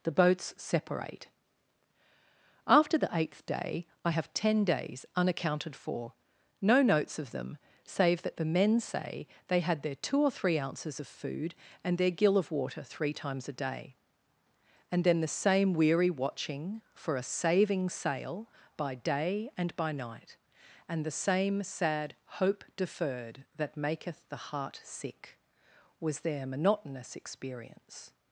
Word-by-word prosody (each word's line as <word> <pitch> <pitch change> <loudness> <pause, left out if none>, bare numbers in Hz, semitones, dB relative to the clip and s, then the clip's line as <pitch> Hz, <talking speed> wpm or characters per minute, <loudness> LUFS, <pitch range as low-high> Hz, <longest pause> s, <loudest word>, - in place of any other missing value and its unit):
THE 165 - 0
BOATS 180 +3 +5
SEPARATE - - -3 1.4
After 310 +2 +8
the - - 0
eighth 160 -2 -2
day 170 - -3 0.2
I 170 - +2
have 165 -1 0
ten 215 0 +3
days 145 -7 -1
unaccounted 165 -4 0
for, 120 +1 -6 0.5
no 235 +7 +7
notes 155 - +4
of 140 -6 -6
them 65 0 -7 0.3
save 175 -2 +3
that - - -5
the 160 - -1
men 195 +8 +5
say - - -6 0.2
they 180 -1 +4
had 170 -4 0
their 145 -3 -4
two 280 +2 +1
or 290 -1 +5
three 180 -8 +1
ounces 145 +1 -5
of 145 - -8
food 165 +3 -6 0.3
and 175 0 +1
their 180 0 +4
gill 200 +2 +5
of 175 -4 0
water 135 -3 -3
three 150 -2 -3
times 135 -3 -6
a - - -4
day, 130 -1 -6 1.0
and 175 0 +2
then 170 -2 +6
the 160 - 0
same 195 +2 +4
weary 165 +3 +5
watching 150 +8 -4
for 160 -4 -3
a 125 - -3
saving 185 +5 +3
sail 175 - -4 0.3
by 140 -3 -3
day 175 - -1
and 175 -1 -2
by 160 -2 -1
night, 120 -6 -9 0.5
and 165 -2 -2
the 155 - -3
same 195 +4 +1
sad 155 -5 -1 0.2
"hope 195 +1 +2
deferred 135 - -4
that 150 0 -4
maketh 155 +3 -4
the - - -10
heart 140 -1 -5
sick," - - -11 0.6
was 155 -3 -2
their 145 -5 -3
monotonous 140 - 0
experience. 125 -3 -11
165 Hz, 150 wpm, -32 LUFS, 145-185 Hz, 1.4 s, After